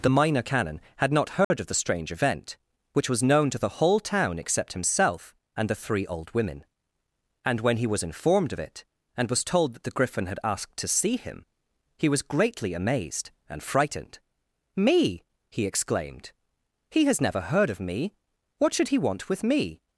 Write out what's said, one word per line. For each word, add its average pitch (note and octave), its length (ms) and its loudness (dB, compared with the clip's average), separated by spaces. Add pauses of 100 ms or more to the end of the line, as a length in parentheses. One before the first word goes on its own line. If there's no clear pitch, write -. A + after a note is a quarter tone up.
The C3 80 4
Minor C3+ 360 4
Canon F2 360 -2 (180)
had C#3 140 0
not D3 200 2
heard F3+ 280 2
of G2 80 -6
the - 60 -6
strange E2+ 400 -2
event, F#2 420 -2 (380)
which - 160 0
was A#2+ 120 2
known C#3 280 4
to B2 100 -6
the - 240 -2
whole F#3+ 160 4
town C3 400 -2
except - 340 -4
himself F#2 640 -2 (220)
and A2 120 0
the G#2+ 60 0
three G2 320 -4
old E2 260 -8
women, E2+ 300 -2 (800)
and B2 160 0
when A#2+ 180 2
he A#2 100 0
was G#2 160 0
informed D3 500 2
of E2 80 -6
it, - 260 -12 (320)
and A#2+ 140 0
was - 120 0
told D#3+ 300 2
that - 120 -20
the B2 60 -6
Griffin A#2 360 -2
had G2 160 -8
asked - 360 -4
to F2+ 100 -6
see A3+ 280 0
him, - 300 -12 (500)
he D#3+ 120 2
was C#3 140 2
greatly C#3+ 520 0
amazed, F#2 560 -2 (180)
and D2+ 140 -10
frightened. - 560 -2 (560)
"Me!" G#3 480 2 (260)
he - 160 -4
exclaimed. D#2+ 680 -4 (580)
"He D#4 140 4
has C4 160 2
never G2 220 0
heard A#2 280 2
of F#2 80 -6
me! G2+ 360 -4 (440)
What D#4 160 2
should E4+ 140 0
he C#4 100 2
want A2 300 -2
with F#3+ 160 -4
me? G#3+ 360 0 (180)